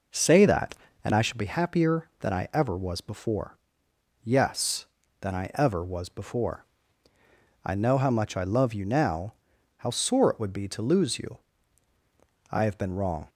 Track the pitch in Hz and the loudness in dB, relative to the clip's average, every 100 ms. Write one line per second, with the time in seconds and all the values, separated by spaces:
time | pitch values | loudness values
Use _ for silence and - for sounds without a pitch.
0 | _ - - 175 202 82 - - - _ | _ -2 6 8 8 4 -2 -12 -20 _
1 | 110 104 117 113 101 165 170 175 160 160 | 2 2 2 -4 -4 -2 0 2 2 0
2 | - _ 107 92 - 147 127 90 92 85 | -4 _ -4 -2 -2 -2 -2 -2 -4 -6
3 | - 107 - 104 - - _ _ _ _ | -8 -8 -4 -2 -4 -12 _ _ _ _
4 | _ _ 113 131 110 - - - - _ | _ _ 0 2 2 0 -4 -4 -10 _
5 | _ _ 98 92 95 - 143 92 90 87 | _ _ -6 -4 -4 0 0 0 -6 -8
6 | 90 - 98 123 101 80 _ _ _ _ | -8 -12 -8 -4 -4 -4 _ _ _ _
7 | _ _ _ _ _ _ - 95 113 131 | _ _ _ _ _ _ -6 0 2 2
8 | 135 113 107 98 92 117 131 104 98 135 | 2 0 -2 -4 0 0 0 -2 -2 0
9 | 131 80 104 _ _ _ _ _ 120 - | 0 -2 -8 _ _ _ _ _ -6 -4
10 | - 262 196 - 104 98 101 - 113 190 | 0 2 2 2 -4 -4 -6 -4 0 2
11 | 147 - - 117 _ _ _ _ _ _ | 2 -4 -8 -14 _ _ _ _ _ _
12 | _ _ _ _ _ 101 110 - 95 92 | _ _ _ _ _ 0 0 0 -4 -2
13 | 95 80 90 | -2 -2 -6